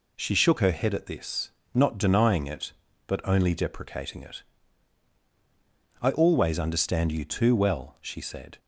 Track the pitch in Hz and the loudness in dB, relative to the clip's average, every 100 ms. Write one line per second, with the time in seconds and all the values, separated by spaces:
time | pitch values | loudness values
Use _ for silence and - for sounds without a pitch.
0 | _ - - 104 - 160 98 82 110 98 | _ -12 -4 2 2 4 2 2 -2 -2
1 | - 80 - - - _ _ 123 139 101 | -6 -12 -8 -10 -10 _ _ 0 0 2
2 | 95 98 113 90 71 73 - _ _ _ | 2 4 4 2 -2 -8 -12 _ _ _
3 | - 98 - 95 90 85 85 - - 71 | -6 -4 2 2 2 0 -4 -6 -10 -10
4 | 67 67 67 - _ _ _ _ _ _ | -10 -12 -16 -18 _ _ _ _ _ _
5 | _ _ _ _ _ _ _ _ _ _ | _ _ _ _ _ _ _ _ _ _
6 | 127 143 170 151 82 82 82 80 - 82 | -2 4 4 4 2 2 -2 -2 -2 0
7 | 82 78 73 - 117 117 98 73 64 _ | 0 -2 -6 0 2 4 2 0 -8 _
8 | - - - 67 - - | -14 -12 -12 -14 -16 -20